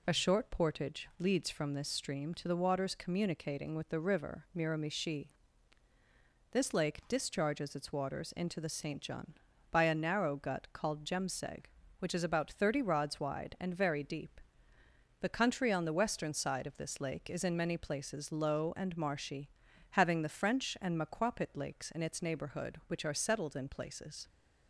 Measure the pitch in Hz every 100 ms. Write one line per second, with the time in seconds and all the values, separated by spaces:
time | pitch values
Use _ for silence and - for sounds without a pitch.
0 | - 160 - 202 - - 160 - 147 -
1 | - - 180 180 - - 147 143 143 -
2 | - 139 147 175 175 175 180 185 190 -
3 | - 180 208 151 - 139 143 160 156 160
4 | 170 185 143 - - 175 160 156 151 -
5 | - 147 139 _ _ _ _ _ _ _
6 | _ _ _ _ _ 240 277 190 151 -
7 | - 254 - - 151 147 147 143 - 147
8 | 135 - 160 - 170 - 160 - 156 143
9 | - 127 - - - _ - 165 165 156
10 | 160 202 160 143 143 135 - - 156 151
11 | 147 185 185 - - - - - - -
12 | 180 175 170 160 143 - 208 269 220 151
13 | 147 - 143 - - - 180 175 190 147
14 | 147 160 156 - - - - - - -
15 | _ _ 185 - 240 - 254 185 170 156
16 | 214 - 156 151 143 135 143 - 143 -
17 | 135 143 - 175 185 170 170 170 - 139
18 | - - 147 156 151 151 160 - 190 170
19 | 151 147 - 139 143 - - - - -
20 | 170 165 151 - 202 262 - - 185 165
21 | 156 - 233 - 165 139 143 - - 165
22 | 160 - 170 156 - - - - - 170
23 | 156 143 - 220 156 143 135 - 139 -
24 | - - - _ _ _